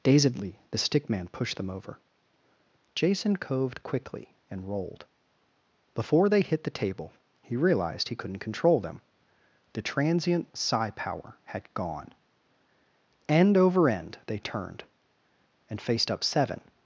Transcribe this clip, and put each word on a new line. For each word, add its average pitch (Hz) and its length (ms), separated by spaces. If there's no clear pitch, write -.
Dazedly 131 540
the - 60
stick - 320
man 92 180
pushed - 300
them 98 120
over. 92 300
Jason 196 420
coved 131 460
quickly - 520
and 95 180
rolled. 98 380
Before 160 340
they 202 140
hit - 220
the - 60
table 95 440
he - 140
realized 123 540
he 120 60
couldn't 95 240
control 147 400
them 82 220
the 107 80
transient 165 760
psi 110 320
power - 560
had - 280
gone. 80 360
End 180 260
over 185 320
end 87 380
they 107 140
turned. 87 440
And 110 100
faced 117 320
up - 100
seven. 123 380